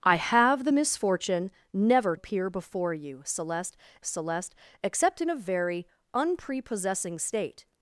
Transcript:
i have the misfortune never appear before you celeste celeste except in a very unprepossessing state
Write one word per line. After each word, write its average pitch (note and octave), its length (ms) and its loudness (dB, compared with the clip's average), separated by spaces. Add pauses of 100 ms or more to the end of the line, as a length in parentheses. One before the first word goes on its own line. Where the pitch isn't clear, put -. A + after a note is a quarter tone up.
i F3+ 120 6
have A#3+ 480 4
the C#4+ 80 2
misfortune F#3+ 800 0 (220)
never G#3 420 4
appear F#3+ 360 -4
before F3 440 -4
you C#3+ 320 -10
celeste E3 500 -6 (280)
celeste E3 500 -6 (300)
except E4 380 0
in E4 80 0
a E4+ 60 -2
very F3 520 -2 (260)
unprepossessing G#3+ 1040 -4
state - 460 -4 (160)